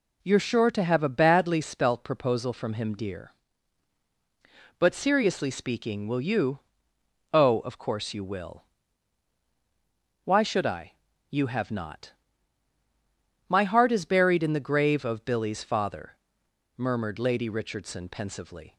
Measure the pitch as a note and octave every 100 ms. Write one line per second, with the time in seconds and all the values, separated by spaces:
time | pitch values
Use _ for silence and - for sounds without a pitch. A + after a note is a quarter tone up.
0 | _ _ F3 G3+ - A#3+ A#3 A3 F3 E3
1 | D3+ B2 D#3+ F3 E3+ E3 - - C3 A#2+
2 | - C3 B2+ B2 B2 A#2 A#2 A2 A2 G#2
3 | G#2+ F2+ - _ _ _ _ _ _ _
4 | _ _ _ _ _ - - _ F3 -
5 | C#4 C#4+ G#3 - C#3 - - A#2 A#2 G#2
6 | G#2 B2 D3+ A3+ C3 C#3 _ _ _ _
7 | _ _ _ D#3 C3+ A2 B2+ - - G#2+
8 | - G#2 F#2+ F#2+ E2 - _ _ _ _
9 | _ _ _ _ _ _ _ _ _ _
10 | _ _ - G3 A3 G3 C#3 F2 D#2+ _
11 | _ _ _ C#3+ C3+ B2 G#2 G#2 D#2 -
12 | - _ _ _ _ _ _ _ _ _
13 | _ _ _ _ _ F#3 G3+ A3+ A#3+ A3+
14 | E3 F#3 F#3 F3 D#3 D3+ B2+ D3 D3 D3
15 | A#2+ A2+ - A#2+ G#2+ G#2+ - A2+ G2+ D#2
16 | - _ _ _ _ _ _ - B2+ A#2+
17 | A2 G2+ B2+ B2 A2+ G#2+ G#2+ G#2+ - F#2+
18 | F2 - G2+ - F2 E2+ D#2